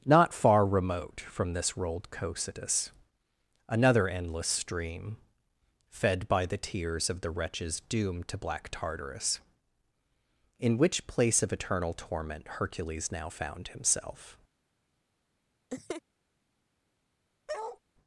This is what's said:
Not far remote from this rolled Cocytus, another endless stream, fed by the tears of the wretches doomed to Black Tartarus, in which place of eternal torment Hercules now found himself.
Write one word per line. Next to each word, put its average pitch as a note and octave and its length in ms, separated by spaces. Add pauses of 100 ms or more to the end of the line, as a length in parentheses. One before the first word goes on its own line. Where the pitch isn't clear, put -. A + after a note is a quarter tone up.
Not D#3+ 280
far G#2 320
remote F#2 560
from F2+ 320
this - 240
rolled F2+ 320
Cocytus, - 800 (800)
another A#2 380
endless F2 400
stream, F2+ 720 (720)
fed G2 380
by F#2 200
the G2+ 100
tears E2 500
of F#2 140
the E2+ 80
wretches E2 520
doomed F#2+ 480
to - 80
Black D#2+ 340
Tartarus, D#2 680 (1160)
in A#2 200
which E3+ 260
place - 380
of G2+ 100
eternal F2 400
torment D#2+ 540
Hercules D#2+ 640
now D#2+ 180
found - 420
himself. - 720 (3750)